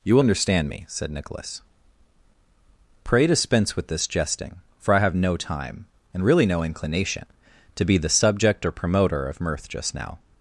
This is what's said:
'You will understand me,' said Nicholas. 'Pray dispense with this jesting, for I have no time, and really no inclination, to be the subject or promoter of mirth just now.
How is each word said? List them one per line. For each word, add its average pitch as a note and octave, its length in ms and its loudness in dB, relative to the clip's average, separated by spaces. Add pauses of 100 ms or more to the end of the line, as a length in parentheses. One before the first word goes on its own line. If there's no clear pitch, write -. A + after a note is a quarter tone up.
'You G#2+ 120 4
will C#3 80 6
understand F#2+ 520 2
me,' - 200 -12
said D2 220 -8
Nicholas. - 500 -12 (1400)
'Pray B2+ 220 4
dispense B2+ 500 2
with - 120 -6
this - 180 -4
jesting, - 540 -6 (180)
for G#2 160 2
I G2 40 6
have G2 160 2
no F#2 220 2
time, C#2 500 -8 (260)
and F#2 120 -4
really C#3+ 220 4
no F2 160 0
inclination, D#2+ 640 -4 (500)
to - 100 0
be F#2+ 120 4
the D#2+ 120 0
subject G#2+ 560 2
or E2+ 60 0
promoter E2+ 560 0
of - 140 -8
mirth D#2+ 280 -4
just - 260 -8
now. - 240 -12 (220)